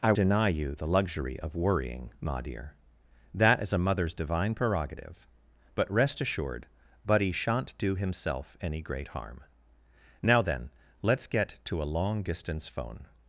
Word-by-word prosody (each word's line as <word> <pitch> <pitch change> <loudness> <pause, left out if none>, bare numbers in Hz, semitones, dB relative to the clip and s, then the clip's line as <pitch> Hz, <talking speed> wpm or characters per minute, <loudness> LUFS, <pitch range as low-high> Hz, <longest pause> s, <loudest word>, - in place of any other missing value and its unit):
I 110 - +7
deny 100 +1 +4
you 75 -5 -2
the 75 +1 -6
luxury 85 -8 +1
of 80 0 -7
worrying, 65 -10 -1
Ma 65 - -3
dear. 70 +4 -10 0.6
That 110 +2 +7
is 105 0 -2
a - - +4
mother's 90 -2 +1
divine 85 +7 -1
prerogative, 100 - -3 0.5
but - - 0
rest - - +3
assured 60 -2 -3 0.4
Buddy 105 -3 +4
sha'n't 115 +8 -1
do 95 -3 0
himself 95 -2 -3
any 80 +1 -4
great 70 -2 -7
harm. 60 +2 -10 0.8
Now 120 +2 +8
then, 65 - -3 0.3
let's - - +2
get - - -1
to 80 -3 -2
a 75 - -4
long 100 +6 -1
distance 85 -2 -4
phone." 65 -4 -10
85 Hz, 155 wpm, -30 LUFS, 75-100 Hz, 0.8 s, Now